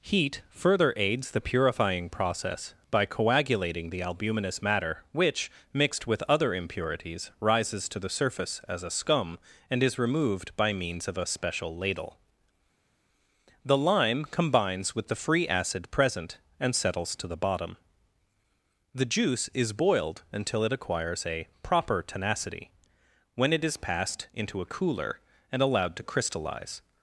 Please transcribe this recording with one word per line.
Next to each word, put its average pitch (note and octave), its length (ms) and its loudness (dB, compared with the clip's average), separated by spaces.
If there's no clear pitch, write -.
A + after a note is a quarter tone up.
Heat E3 460 0
further F3+ 480 4
aids G#2+ 320 2
the B2+ 120 0
purifying G#2 680 4
process - 640 -2
by G2+ 160 4
coagulating G#2+ 880 2
the F2+ 100 -4
albuminous F#2+ 580 -2
matter, G2+ 520 0
which, D#3 400 0
mixed C#3+ 340 0
with A2 200 0
other D3 280 4
impurities, E2 760 -6
rises A2 500 2
to - 100 -6
the F#2+ 100 -6
surface - 580 -2
as F2+ 140 -6
a F2 80 -8
scum G2+ 480 0
and B2+ 140 2
is B2+ 160 2
removed A#2+ 580 0
by G#2+ 160 2
means F2 340 -4
of F#2 120 -4
a F2 80 -2
special E2+ 500 -4
ladle. F#2 400 -4
The C#3 140 6
lime D3 480 4
combines G#2 720 0
with A2 140 -4
the A2+ 60 0
free E3 320 0
acid F2+ 440 -2
present A#2+ 480 0
and B2+ 160 0
settles F2 420 -2
to - 100 -10
the E2+ 100 -6
bottom. F2 400 -2
The C3 100 2
juice C#3 480 0
is A2+ 220 0
boiled A2+ 480 2
until G#2+ 320 -2
it A2+ 80 0
acquires E2+ 540 -4
a E2 220 -6
proper C#3+ 400 0
tenacity, - 680 -6
when C3+ 180 2
it D#3 100 2
is D#3 140 -2
passed - 560 -4
into G2+ 280 -6
a F2 60 -6
cooler A#2 520 -2
and C3 120 0
allowed G2+ 340 2
to - 80 -10
crystallize. - 760 -6